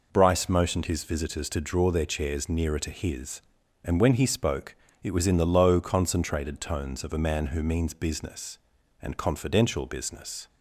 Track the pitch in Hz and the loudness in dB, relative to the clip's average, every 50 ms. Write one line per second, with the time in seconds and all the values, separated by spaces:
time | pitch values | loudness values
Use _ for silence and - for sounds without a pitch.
0 | _ _ _ 104 95 92 92 - - - 95 87 87 87 - 87 78 - 82 76 | _ _ _ 6 8 8 6 4 0 2 2 2 2 2 0 -4 -2 -2 -4 -4
1 | - - 85 78 82 76 - 78 73 - - 87 76 - - 90 90 92 85 85 | -4 -4 -4 -4 -4 -4 -6 -8 -8 -4 -6 -6 -6 -2 0 2 2 2 2 0
2 | 76 - - - 76 71 73 71 - - 82 82 80 78 76 71 - 73 71 - | -2 -2 -4 -4 -4 -4 -4 -4 -4 -2 -2 0 0 0 0 -2 -4 -8 -8 -6
3 | - 87 69 64 65 - - - _ _ _ _ _ _ _ _ - - 85 87 | -4 -4 -4 -6 -8 -12 -14 -14 _ _ _ _ _ _ _ _ -4 -2 2 4
4 | 110 131 131 113 135 120 - - - 80 69 67 - - - _ _ _ _ _ | 4 4 4 4 2 0 0 -2 -2 -2 -2 -2 -6 -12 -20 _ _ _ _ _
5 | - 101 87 90 82 98 92 85 82 85 90 90 90 92 90 87 - - - 92 | -8 -4 -2 0 2 4 4 4 4 4 6 6 8 8 6 4 2 0 0 0
6 | 92 - - 90 82 - - 76 71 73 71 - - - 80 71 71 67 65 64 | 2 2 0 -2 0 0 -2 -4 -4 -6 -8 -10 -6 -6 -6 -4 -4 -6 -8 -8
7 | - 73 76 78 80 80 78 76 76 69 76 82 78 80 80 85 82 82 - _ | -8 -6 -2 -2 0 0 0 0 -2 -2 -2 -2 0 0 0 0 0 -2 -4 _
8 | 85 80 76 - - - - - - - - _ _ _ _ _ _ _ _ _ | -4 -4 -4 -4 -8 -10 -12 -12 -14 -14 -16 _ _ _ _ _ _ _ _ _
9 | - - - - - 90 76 - - 76 85 104 117 113 - - 67 64 - 64 | -10 -10 -8 -4 -2 -2 -2 -2 -4 0 2 2 2 2 0 -6 -6 -6 -8 -8
10 | 62 - - - - - - - - _ _ _ | -8 -10 -10 -10 -14 -14 -14 -14 -16 _ _ _